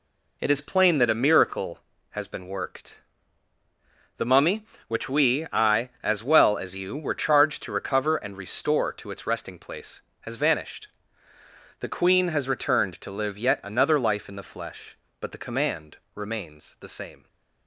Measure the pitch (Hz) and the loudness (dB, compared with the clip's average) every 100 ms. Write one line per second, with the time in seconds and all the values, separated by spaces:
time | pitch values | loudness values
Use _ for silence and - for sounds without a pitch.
0 | _ _ _ _ 131 139 - 190 185 156 | _ _ _ _ -2 -2 0 2 4 4
1 | 117 110 135 160 120 107 95 82 _ _ | 2 2 4 4 4 0 -6 -8 _ _
2 | _ 107 101 92 92 95 90 - - - | _ -8 -6 -8 -6 -6 -6 -10 -20 -20
3 | _ _ _ _ _ _ _ _ _ _ | _ _ _ _ _ _ _ _ _ _
4 | _ _ 117 131 151 214 - - _ 113 | _ _ 4 4 4 0 -8 -20 _ -4
5 | - 143 131 131 160 104 110 110 127 _ | 0 2 2 0 -2 2 2 2 -2 _
6 | - 104 117 156 113 104 92 95 95 131 | -2 -2 4 6 6 4 -4 -6 -6 -4
7 | 135 104 - 147 151 - - 101 - 135 | -4 -2 4 4 4 0 -4 -4 0 0
8 | 143 156 101 98 90 - - 151 87 - | 0 -2 -4 -8 -8 -6 0 2 0 -4
9 | 104 98 - 113 - 90 - 78 - - | -10 -8 -4 -4 -4 -14 -12 -12 -12 -18
10 | _ _ - 113 151 127 - - - _ | _ _ -12 -2 0 0 -4 -14 -18 _
11 | _ _ _ - - - - _ 117 - | _ _ _ -20 -20 -20 -20 _ -8 2
12 | 180 185 180 156 127 127 - 123 101 85 | 4 4 2 0 -2 -2 2 2 2 -4
13 | 110 101 107 98 120 143 101 110 139 151 | -8 -4 -4 0 -2 0 -2 0 2 2
14 | 117 104 - 101 - 95 82 - - - | 2 0 -4 -12 -10 -10 -10 -10 -18 -20
15 | _ _ 104 - - 120 147 85 78 - | _ _ -10 -8 -6 -2 -2 -4 -10 -20
16 | _ - 104 110 82 76 - - 98 - | _ -10 -6 -6 -8 -16 -20 -16 -12 -10
17 | 92 73 _ _ _ _ | -10 -12 _ _ _ _